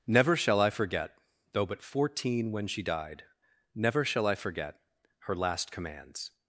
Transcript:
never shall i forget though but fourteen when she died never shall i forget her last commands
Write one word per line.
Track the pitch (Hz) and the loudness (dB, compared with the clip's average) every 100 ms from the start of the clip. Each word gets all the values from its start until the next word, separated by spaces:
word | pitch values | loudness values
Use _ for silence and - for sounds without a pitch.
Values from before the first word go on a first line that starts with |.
| - | 6
never | 113 135 | 6 6
shall | 165 - 101 | 4 4 4
i | 104 | 4
forget | - 101 87 78 _ _ _ _ | 2 -2 -2 -4 _ _ _ _
though | 104 95 | -4 -2
but | 101 | -4
fourteen | - 135 147 - 127 120 113 | -6 -2 -2 -2 -2 -2 -2
when | 107 101 | -4 -6
she | - | -4
died | 87 80 78 78 - _ _ _ _ 110 | -4 -4 -6 -14 -20 _ _ _ _ -2
never | 117 147 | 0 2
shall | 139 123 104 | 0 0 2
i | 98 | 0
forget | 101 82 76 - _ _ _ _ | -4 -6 -8 -10 _ _ _ _
her | - 90 | -6 -2
last | 90 87 - | -2 -2 -6
commands | - 85 73 69 - - _ | -8 -10 -10 -16 -16 -16 _